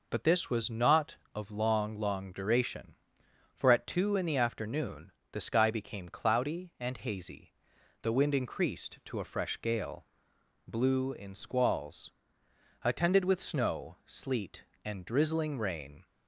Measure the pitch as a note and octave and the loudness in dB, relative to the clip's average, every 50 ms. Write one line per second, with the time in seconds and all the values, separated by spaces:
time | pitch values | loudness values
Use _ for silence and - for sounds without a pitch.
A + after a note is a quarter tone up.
0 | _ _ - A#2 _ D#3 F3+ F3 - - B2+ A#2 A2 - A#2 A2+ A#2+ C3+ D3+ D#3+ | _ _ -4 2 _ 4 4 4 2 0 0 0 0 -2 -2 2 4 6 6 4
1 | D3 - - _ _ _ _ A2+ G#2 G2+ G#2 G#2 A2 A2+ A2 G#2+ G#2 G#2+ A2 G#2 | 2 -2 -12 _ _ _ _ -8 -6 -6 -2 0 2 4 4 2 0 -2 -4 -2
2 | G#2+ G#2 G2+ F#2+ G2 F#2+ F2+ - F#2+ G2+ A#2 B2+ A#2+ - - - - - - _ | 0 0 0 -2 -4 -8 -8 -4 0 2 2 2 2 -2 -6 -10 -14 -16 -20 _
3 | _ _ _ _ _ _ _ _ _ _ _ - - B2+ B2 A#2+ - - - F3 | _ _ _ _ _ _ _ _ _ _ _ 2 4 6 6 6 2 -2 0 0
4 | G3 G#3 G3+ F#3+ F3+ E3 D3+ C3 B2 A#2 - - A2 G#2+ B2 D#3 C#3 F#2+ D#2+ D2 | 0 2 0 0 0 0 2 2 0 0 0 -4 -6 -4 -2 -2 -2 -4 -6 -10
5 | E2 F#2 _ _ _ _ - G#2+ - - - A2+ A2 A2+ A2 A2 - - - G2+ | -14 -16 _ _ _ _ -4 -2 -2 2 4 4 4 4 2 -2 -6 -6 -10 -8
6 | F2 E2 - - - A2+ A2 A#2+ C3+ D3 D#3+ F3 F#3 F3 _ _ A#2+ B2 C3 - | -8 -10 -12 0 2 2 2 2 0 -2 -6 -6 -8 -12 _ _ -6 -6 -6 -4
7 | - C3 G#2 F#2 F2 - C#2+ - - _ _ _ _ _ _ _ _ _ _ _ | -4 -4 -4 -4 -6 -10 -12 -14 -18 _ _ _ _ _ _ _ _ _ _ _
8 | - A#2 A2+ C3 C#3+ D3 C#3+ C3+ B2+ - - - F#3 C3+ F2 - - - - - | -2 0 2 4 2 4 2 0 -2 -2 -2 -2 -2 0 0 -4 -8 -12 -12 -14
9 | _ - - G#2+ F#2 - - G#2 F2+ - - - - A#2 A#2 A2 F2 C#2+ D2 D#2+ | _ -8 -6 -6 -6 -4 -2 -4 -2 -2 -6 -4 -2 -2 0 0 -2 -4 -8 -10
10 | - _ _ _ _ _ _ _ _ _ _ _ _ - - A2+ B2+ C3 C3 C3 | -14 _ _ _ _ _ _ _ _ _ _ _ _ -6 -2 2 2 4 4 2
11 | C3 C3+ C3 - G2+ G2 F#2+ - - - - B2+ B2+ A2+ G2 D#2 D2 D2 - - | 0 -2 -4 -8 -10 -10 -6 -8 -6 -2 0 2 4 4 2 0 -2 -6 -6 -6
12 | - - _ _ _ _ _ _ _ _ _ _ _ _ _ _ - A#2+ - - | -8 -8 _ _ _ _ _ _ _ _ _ _ _ _ _ _ -2 -2 0 2
13 | E3 F3 F#3 G3 F#3 F3+ F#3+ - - - - C#3 A#2 F#2+ E2 D2+ C#2+ D#2+ F2 _ | 2 4 4 4 4 4 2 2 2 0 2 0 0 0 0 -2 -6 -10 -14 _
14 | _ - - - - C#3 C3 A#2 G2+ - - - - _ _ _ _ G#2+ G#2 G2 | _ -6 -6 -4 -2 0 -2 -2 -2 -6 -12 -18 -20 _ _ _ _ -6 -6 -6
15 | F2+ - A2+ C3+ D#3 D3+ D#3+ D#3+ D#3 D#3 D3 B2 G#2+ G2 F2 D#2 C#2 C#2+ D2 D2 | -6 0 2 2 4 4 2 0 0 -2 -2 -2 -2 -2 -2 -4 -8 -12 -14 -18
16 | - _ _ _ _ | -20 _ _ _ _